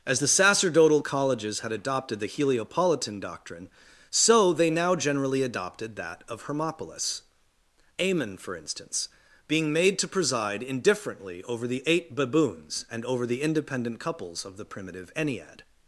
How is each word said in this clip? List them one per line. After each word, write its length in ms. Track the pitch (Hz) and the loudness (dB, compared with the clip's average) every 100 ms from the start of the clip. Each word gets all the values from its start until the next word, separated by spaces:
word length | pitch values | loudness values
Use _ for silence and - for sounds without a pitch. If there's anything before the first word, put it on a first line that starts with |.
As 160 | - 127 | 0 0
the 100 | 143 | 2
sacerdotal 720 | - 196 202 190 160 160 151 | 6 6 6 4 8 8 6
colleges 580 | - 143 135 123 107 104 | 2 0 2 0 -2 -6
had 140 | 117 | -6
adopted 480 | 110 135 135 - 107 | -6 -2 -4 -4 -6
the 60 | 104 | -4
Heliopolitan 920 | - 139 123 107 - 180 139 - 104 | 0 0 0 -2 0 2 2 -2 -8
doctrine, 500 | 92 82 - 85 92 - - - - | -10 -12 -14 -16 -16 -20 -20 -20 -6
so 440 | - - 226 185 | 2 6 6 6
they 180 | 156 165 | 4 2
now 240 | 160 175 | 2 2
generally 480 | 180 143 143 135 135 | 0 0 0 0 0
adopted 540 | 131 110 92 - 113 101 | 0 -2 -8 -8 -10 -8
that 260 | 85 82 - | -10 -12 -12
of 140 | 110 | -12
Hermopolis: 800 | - 147 160 - 82 - - - _ _ _ _ _ _ _ - | -8 -4 -6 -6 -12 -8 -6 -8 _ _ _ _ _ _ _ -4
Amon, 380 | 185 180 113 92 | 0 0 -2 -8
for 180 | - | -10
instance, 540 | 87 76 - 95 - - _ _ _ - | -10 -10 -12 -6 -6 -6 _ _ _ -2
being 240 | 156 156 | 0 2
made 260 | 156 185 190 | 4 4 2
to 80 | 180 | -2
preside 560 | 190 147 123 104 104 | -2 0 0 0 -4
indifferently 800 | 127 131 180 202 135 101 98 87 | -4 2 2 2 -4 -10 -12 -12
over 240 | 107 117 120 | -8 -4 -2
the 160 | 127 | -2
eight 300 | 160 170 170 | 2 0 0
baboons 720 | 120 127 151 143 80 - - - | -2 2 4 2 -2 -10 -10 -8
and 140 | 117 | -8
over 220 | 120 127 120 | -4 -2 0
the 140 | 123 | 0
independent 580 | 156 156 147 131 120 110 | 0 0 -2 -4 -4 -4
couples 460 | 165 160 90 85 | -6 -6 -8 -10
of 120 | 98 95 | -12 -12
the 80 | |
primitive 480 | 104 - 92 90 90 | -12 -12 -12 -12 -10
Ennead. 460 | - 151 107 78 - - _ | -4 -4 -4 -10 -20 -20 _